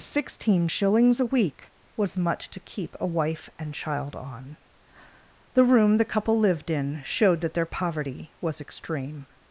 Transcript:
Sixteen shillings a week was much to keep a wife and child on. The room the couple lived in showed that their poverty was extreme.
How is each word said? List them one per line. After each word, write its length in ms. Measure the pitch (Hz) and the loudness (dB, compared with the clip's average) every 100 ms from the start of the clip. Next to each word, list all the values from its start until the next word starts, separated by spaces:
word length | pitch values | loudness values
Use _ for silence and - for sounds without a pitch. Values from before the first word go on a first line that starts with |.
Sixteen 640 | - 285 294 - - 180 | -2 -4 -4 -4 2 2
shillings 560 | 170 - 196 220 247 247 | 2 0 2 4 4 4
a 60 | 240 | 2
week 440 | 262 180 - - _ _ - | 2 2 -2 -20 _ _ -4
was 220 | 202 185 | -2 0
much 320 | 175 143 - | 0 -2 -6
to 100 | - | -12
keep 340 | - - 165 - | -10 -8 -8 -4
a 60 | 180 | -2
wife 420 | 165 151 160 - - | 0 -2 -4 -10 -10
and 140 | 151 | -8
child 420 | 143 - 143 139 | -6 -4 -4 -4
on. 420 | - 135 120 131 156 _ _ _ - - - _ _ _ | -8 -10 -12 -14 -16 _ _ _ -20 -20 -20 _ _ _
The 100 | 254 | 2
room 320 | 247 247 214 214 | 6 6 6 4
the 80 | |
couple 340 | 220 214 226 220 | 2 0 0 2
lived 300 | 208 165 - | 4 2 -2
in 320 | 156 139 151 | -2 -2 -6
showed 380 | 135 - 208 165 | -6 2 4 4
that 140 | 160 | 0
their 100 | 170 | -2
poverty 680 | 165 - 175 156 135 151 160 _ | -4 -4 -4 -4 -6 -8 -14 _
was 220 | 165 - | -6 -6
extreme. 640 | 147 - - 151 135 151 139 _ _ | -10 -12 -6 -6 -6 -10 -14 _ _